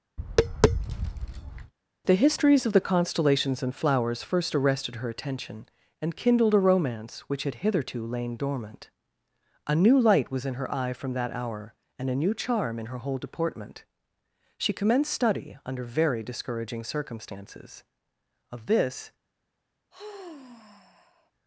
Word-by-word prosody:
The 185 - +7
histories 285 +3 +5
of 225 - +1
the 195 - +7
constellations 145 -7 +1
and 130 0 -2
flowers 125 -6 0
first 180 -2 -1
arrested 135 -3 +1
her 120 +1 -5
attention, 120 -3 -8 0.3
and 160 +2 -4
kindled 235 -3 +4
a 205 - +7
romance 140 - +1
which 140 -1 -4
had 140 - -5
hitherto 130 - -1
lain 120 0 -4
dormant. 120 -5 -6 0.8
A 150 - +1
new 220 - +7
light 210 - +4
was 130 0 -4
in 135 - -3
her 130 +1 -6
eye 125 -2 -2
from 130 +1 -6
that 125 -1 -3
hour, 115 -3 -7 0.2
and 130 - -4
a 130 - 0
new 160 +10 +1
charm 215 - -2
in 115 - -7
her 125 +2 -8
whole 135 +2 -4
deportment. 165 +5 -6 0.7
She - - 0
commenced 245 +9 +1
study 220 - -1
under 130 0 -5
very 125 0 0
discouraging 115 -1 -6
circumstances. 110 -8 -9 0.7
Of 120 -2 -12
this 135 -12 0
135 Hz, 130 wpm, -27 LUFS, 120-180 Hz, 0.8 s, The